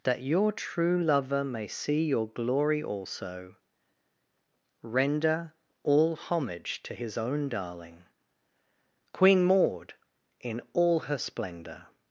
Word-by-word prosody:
That 125 -1 0
your 175 +11 +2
true 175 -3 0
lover 140 -4 +2
may 115 -6 -5
see 150 +2 -1
Your 115 -7 0
glory 140 +7 0
also, 90 -5 -7 1.3
render 150 +7 0 0.3
All 155 +3 +4
homage 140 - -4
to - - -8
his 120 -2 -7
own 140 +5 -2
darling, 85 -6 -8 1.1
Queen 190 -1 +6
Maud 180 - +2 0.4
in 120 -1 -6
all 170 -2 +3
her 145 -1 -3
splendour. 85 -8 -7
140 Hz, 110 wpm, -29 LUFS, 110-160 Hz, 1.3 s, Queen